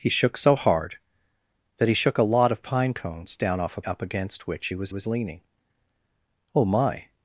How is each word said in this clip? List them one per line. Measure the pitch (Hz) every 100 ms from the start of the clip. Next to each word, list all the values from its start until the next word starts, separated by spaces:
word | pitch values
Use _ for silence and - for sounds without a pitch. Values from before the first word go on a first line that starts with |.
He | 120
shook | - 123
so | - 147
hard | 139 - 82 80 - _ _ _ _ _ _ _ _
that | 113
he |
shook | 113 139 -
a |
lot | 107 120 123
of | 113
pine | - 131 127
cones | 120 87 82 85
down | - 101 90
off | 85 -
a |
up | 92 90
against | 92 101 95 - -
which | - -
he |
was | 92 95
was | 98
leaning. | 110 117 104 85 _ _ _ _ _ _ _ _ _ _ _
"Oh | 151
my! | 107 107 131 - - _